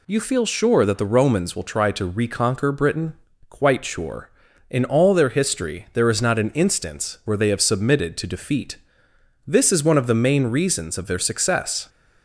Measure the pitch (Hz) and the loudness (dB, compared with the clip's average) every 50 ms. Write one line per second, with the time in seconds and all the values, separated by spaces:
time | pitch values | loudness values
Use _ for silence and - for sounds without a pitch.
0 | _ - 196 220 - - 262 254 226 202 - - 214 233 240 156 107 101 98 - | _ -2 -4 -4 -2 0 -2 0 0 -2 -2 0 2 4 6 6 4 4 2 0
1 | 107 101 113 123 135 143 117 95 87 87 - 90 87 - - 110 104 104 95 - | -2 2 4 4 4 4 4 2 0 -4 -8 -8 -10 -4 0 0 0 2 0 -2
2 | 101 90 87 107 120 113 - - 120 120 131 - - 143 139 139 143 143 - 156 | -6 -4 -2 -4 -4 -4 -2 -2 0 0 0 0 -2 -4 0 0 0 0 0 -2
3 | 165 160 - - _ _ _ _ - _ - - 139 143 135 - - - - 90 | -6 -6 -8 -14 _ _ _ _ -20 _ -6 0 2 2 2 0 -2 -8 -8 -8
4 | 82 73 53 58 - _ _ _ _ _ _ _ _ _ - 127 127 - 131 151 | -8 -8 -10 -12 -14 _ _ _ _ _ _ _ _ _ -2 -2 -2 2 4 4
5 | 175 196 196 175 147 123 - 143 139 - - - 87 78 76 87 - _ _ 120 | 4 6 6 4 4 4 2 0 0 0 -2 -6 -6 -8 -8 -10 -14 _ _ 2
6 | 117 117 110 104 120 117 113 113 107 110 - 147 180 196 - - - 82 73 71 | 2 2 2 2 2 2 2 2 0 -2 0 0 0 2 0 -2 -6 -8 -8 -8
7 | - - - - _ 110 107 98 110 104 101 92 - - 110 92 104 120 147 - | -10 -10 -10 -10 _ -4 0 2 2 2 2 2 2 0 0 0 2 2 2 2
8 | 87 82 80 - - 90 92 - - - 147 127 - - - - _ _ _ _ | 0 -6 -6 -10 -8 -8 -8 -10 -4 -4 -4 -4 -4 -8 -14 -18 _ _ _ _
9 | _ _ _ _ _ _ _ _ _ - 156 247 262 - 202 160 143 160 156 143 | _ _ _ _ _ _ _ _ _ 0 0 2 2 2 0 2 2 2 2 2
10 | 127 120 113 113 117 131 143 143 131 113 117 147 180 190 - - 82 80 - - | 2 2 0 2 2 2 2 2 0 0 0 -2 -2 -2 -4 -4 -6 -8 -8 -10
11 | 87 - 90 87 - - 117 - - - 180 - - - - - - - _ _ | -6 -6 -6 -4 -4 -6 -4 -2 -2 -2 -2 -2 -4 -6 -8 -8 -10 -12 _ _
12 | _ _ _ _ | _ _ _ _